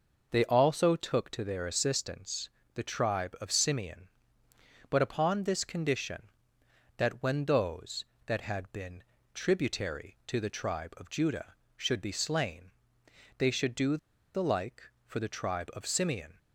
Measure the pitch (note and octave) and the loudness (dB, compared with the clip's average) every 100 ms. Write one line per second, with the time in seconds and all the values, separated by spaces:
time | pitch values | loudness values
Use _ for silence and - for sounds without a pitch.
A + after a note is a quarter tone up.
0 | _ _ _ A#2+ A#2 A#2+ C#3+ - E3+ E3 | _ _ _ 2 6 8 6 6 4 4
1 | - B2+ - - G2+ F#2+ F2 - C#3 C3+ | 0 -2 -2 -6 -4 -4 -2 0 0 0
2 | - F2 F#2+ - - _ _ - - - | -4 -12 -10 -10 -10 _ _ -8 -6 0
3 | A#2 G2 F#2 - G2+ - - C#3 F2+ - | 2 2 -4 -8 -2 0 2 0 -4 -12
4 | F2+ _ _ _ _ _ _ - - C#3 | -20 _ _ _ _ _ _ -20 0 2
5 | D3+ - D#3+ G3+ G3 F#3 - E3+ D3+ C3 | 2 4 2 4 0 0 -2 -2 0 0
6 | - E2+ G#2+ _ _ _ _ _ _ - | -2 -10 -12 _ _ _ _ _ _ 0
7 | A#2+ A#2+ C3 C#3+ C#3+ C#3 F2+ D#2+ - - | 0 2 -2 0 4 4 4 -4 -10 -10
8 | - _ - A2 G#2+ G2+ F#2+ G2+ F#2 F2+ | -12 _ -4 -4 -2 -6 -6 -10 -10 -12
9 | _ _ _ - - F#3 C3 - F#2+ D2 | _ _ _ -4 0 2 2 0 -4 -4
10 | F2 _ - A#2+ G#2 - - E2 E2 - | -10 _ -4 -2 -2 -2 -2 -2 -6 -14
11 | F#2+ - D#3 A2+ - _ _ _ - B2 | -8 0 0 0 -8 _ _ _ -2 -2
12 | G#2 - - D#3 A2+ D#2+ F2+ _ _ _ | -2 -4 -2 0 -2 -6 -20 _ _ _
13 | _ - - _ C3 - C3 A#2 C3+ D#3 | _ -20 -20 _ 2 2 -2 2 0 0
14 | _ _ _ F#3+ F3 G2 G#2 - - _ | _ _ _ -2 2 2 0 -12 -20 _
15 | _ A#2 A2 - G2+ F2+ F2 G2+ - - | _ -4 -4 -4 -2 -2 -6 -8 -2 0
16 | F3+ A2+ D#2 - _ | 0 -2 -8 -20 _